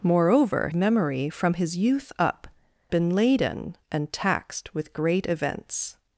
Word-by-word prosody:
Moreover 175 +9 +4
memory 170 -8 +1
from 175 +2 0
his 175 -1 -2
youth 270 +8 +1
up - - 0 0.4
been 170 -1 +2
laden 210 -2 +1 0.2
and 150 0 -3
taxed 190 -3 -2
with 155 -1 -6
great 165 +5 0
events. 170 -2 -3
175 Hz, 125 wpm, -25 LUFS, 165-205 Hz, 0.4 s, Moreover